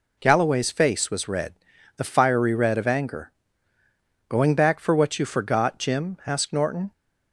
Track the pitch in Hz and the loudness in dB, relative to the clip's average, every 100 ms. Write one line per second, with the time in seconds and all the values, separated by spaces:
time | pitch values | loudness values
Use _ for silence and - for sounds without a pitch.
0 | _ _ 135 156 160 127 120 - 151 98 | _ _ 4 4 4 0 -2 0 0 0
1 | - 95 - 95 82 _ _ _ _ - | -6 -6 -4 -4 -6 _ _ _ _ -10
2 | 135 - 131 123 120 113 117 110 113 131 | -2 2 2 2 0 2 0 0 0 -2
3 | 139 78 - _ _ _ _ _ _ _ | -4 -8 -14 _ _ _ _ _ _ _
4 | _ _ _ 113 143 147 151 160 - 156 | _ _ _ 0 2 4 2 2 0 2
5 | 147 - 143 131 104 113 120 - - 131 | 2 0 -4 -4 0 0 0 -2 -4 -4
6 | 175 190 - 139 - 147 151 175 196 _ | -6 -10 -8 -6 -4 -2 -2 -4 -10 _
7 | _ _ _ | _ _ _